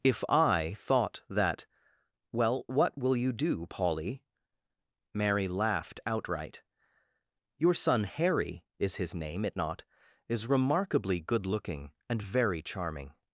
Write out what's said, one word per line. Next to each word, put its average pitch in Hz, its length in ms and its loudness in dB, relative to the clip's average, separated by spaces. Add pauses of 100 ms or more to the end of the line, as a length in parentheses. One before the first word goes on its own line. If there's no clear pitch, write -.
"If 131 240 2
I 101 480 4
thought - 540 0
that" 95 360 0 (680)
"Well, 117 360 0
what 139 300 2
will 127 180 2
you 123 180 0
do, 117 340 -2
Polly?" 90 560 -2 (880)
Mary 104 340 0
laughed 95 580 -2
outright. 90 580 -4 (960)
"Your 170 160 4
son 120 320 2
Harry 98 600 -2 (140)
is 98 160 0
his 90 180 -4
name, 85 320 -4
it 98 100 -4
not? 82 280 -4 (440)
is 113 200 -2
remarkably 131 720 2
good 98 260 -2
looking 80 460 -4 (180)
and 113 120 -2
very 101 420 0
charming. 76 520 -8 (200)